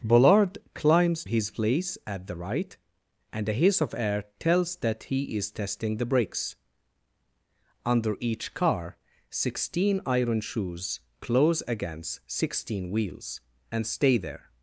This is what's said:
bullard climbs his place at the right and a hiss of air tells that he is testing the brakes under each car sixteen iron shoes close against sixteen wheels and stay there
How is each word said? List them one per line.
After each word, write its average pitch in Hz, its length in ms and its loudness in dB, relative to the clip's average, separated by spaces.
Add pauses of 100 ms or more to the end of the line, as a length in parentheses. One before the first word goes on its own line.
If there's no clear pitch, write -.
bullard 139 540 6 (160)
climbs 170 520 4
his 113 280 0
place 127 540 -2
at 95 220 -8
the 95 80 -6
right 104 400 -4 (580)
and 107 140 -2
a 107 60 0
hiss 165 280 2
of 135 140 -2
air 104 300 -2 (140)
tells 175 380 0
that 113 280 -2
he 135 320 -2
is 101 140 -4
testing 107 460 -4
the 120 80 -2
brakes 120 520 -2 (1300)
under 113 340 2
each 117 340 -4
car 98 440 -2 (340)
sixteen 190 760 -2
iron 123 360 2
shoes 90 580 -6 (220)
close 147 460 2
against 85 600 -6
sixteen 95 640 -4
wheels 98 500 -4 (300)
and 113 160 -2
stay 135 300 2
there 80 340 -6 (120)